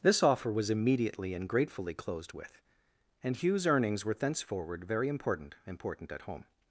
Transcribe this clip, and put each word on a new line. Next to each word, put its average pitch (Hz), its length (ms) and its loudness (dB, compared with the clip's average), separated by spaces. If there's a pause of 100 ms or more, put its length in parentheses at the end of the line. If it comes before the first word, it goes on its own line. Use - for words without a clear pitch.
This 196 200 6
offer 127 280 4
was 107 200 0
immediately 110 640 2
and 92 120 -4
gratefully 104 460 0
closed 82 400 -6
with; - 260 -14 (640)
and 127 140 -2
Hugh's 180 320 0
earnings 117 360 4
were 107 120 0
thenceforward 90 680 -4
very 110 240 0
important 101 460 -2 (140)
important - 440 -6
at 73 120 -8
home. 71 220 -10 (240)